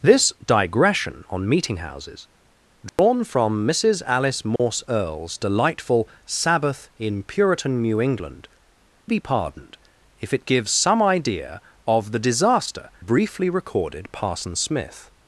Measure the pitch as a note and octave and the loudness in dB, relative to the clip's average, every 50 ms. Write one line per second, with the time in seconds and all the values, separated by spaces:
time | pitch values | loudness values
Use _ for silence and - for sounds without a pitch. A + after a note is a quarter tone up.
0 | - C#3+ B3 C4+ - - - _ - - A#2+ G#2 F#2+ E2+ F2+ A2+ E3 G3+ G3 - | 8 6 6 6 4 0 -2 _ 0 2 4 4 4 2 2 4 4 4 4 0
1 | - - - C#2+ - - F#2+ F#2 F#2+ G#2 C#3 F3+ - - G#2 E2 E2+ D2 C2+ C#2+ | -4 -6 -10 -12 -12 -8 -6 -2 0 2 2 0 0 -2 -6 -6 -6 -10 -12 -14
2 | - - - - - _ _ _ _ _ _ _ _ _ _ _ - - _ - | -16 -16 -18 -20 -20 _ _ _ _ _ _ _ _ _ _ _ -20 -6 _ 2
3 | F#3 A3+ B3+ B3 A3+ - - C3 A2+ G#2+ A2 G#2+ G#2 A#2+ E3 - - A3 G#3+ F3 | 4 4 4 2 -2 0 2 2 2 2 2 0 0 0 0 2 2 2 2 0
4 | - B2+ B2 B2+ C3+ C#3 C3 - - G#2+ A2 - B2 A#2 - - - - A#2+ G#2+ | -2 -2 0 2 2 0 -2 -2 -4 -2 0 2 0 0 0 -4 -4 -2 -2 0
5 | G2 D#2+ D#2 D#2 E2 E2+ - - - G2+ G2+ G#2 A#2+ - - - - - B2 A#2 | 0 -2 -4 -8 -10 -10 -8 -4 -2 0 2 2 2 0 -2 -4 -2 0 2 2
6 | A2 - - - _ - - - - E3 E3+ D#3+ D3 C#3+ C3+ - - - _ - | 2 -2 -8 -20 _ -8 -6 -2 0 2 2 2 0 -2 -4 -4 -14 -20 _ -6
7 | A2+ G#2+ G#2 G2+ G2 - - - G3+ G3 F3 - - C#3+ C3 B2 A#2 A2+ A2 G#2+ | -4 -4 -4 -4 -6 -6 0 2 2 2 2 0 0 -2 0 0 0 0 2 2
8 | A#2+ C#3 C3 G2 E2+ C#2 B1+ - - _ _ _ _ _ _ _ _ _ _ _ | 2 0 0 -2 -6 -10 -12 -16 -20 _ _ _ _ _ _ _ _ _ _ _
9 | _ - A#3 G#3 - - C3+ A2+ F2 C#2+ - - - - - _ _ _ _ _ | _ -4 -4 -4 0 0 -2 0 -2 -4 -8 -12 -20 -20 -20 _ _ _ _ _
10 | _ _ _ _ - - - - _ - C3 B2+ A2 - - - - F3 G#3+ A3+ | _ _ _ _ -4 -4 -4 -4 _ 2 0 2 2 0 -2 0 2 2 4 4
11 | G#3+ G3 F#3 F3+ C#3+ C3 G2 D#2+ C2 B1+ F2 G#2 _ - _ _ _ - A2+ A2+ | 4 2 2 2 0 -2 -4 -4 -8 -10 -14 -16 _ -20 _ _ _ 2 2 2
12 | G#2 G#2+ G#2+ A#2 A2 B2 A#2+ A#2+ F3 A3+ B3+ G3+ - - - - - - _ - | 2 0 -4 0 0 0 2 2 4 4 4 2 0 -4 -10 -12 -16 -16 _ -18
13 | F2 F2+ A#2 E3+ G#3+ - - - F#3 F3+ F3 F#3 - - - G2+ E2+ D2+ - D#2 | -2 2 2 2 2 0 -2 -2 -2 -2 -2 -4 -6 -2 -2 -2 -2 -2 -6 -10
14 | F#2+ - - - - G2 F2 - - F2+ E2+ - - - D#3 C3+ E2 - - - | -14 -12 -8 -6 -4 -4 -4 -4 -8 -8 -6 -6 -4 -4 -4 -6 -6 -8 -14 -20
15 | - - _ _ _ | -20 -20 _ _ _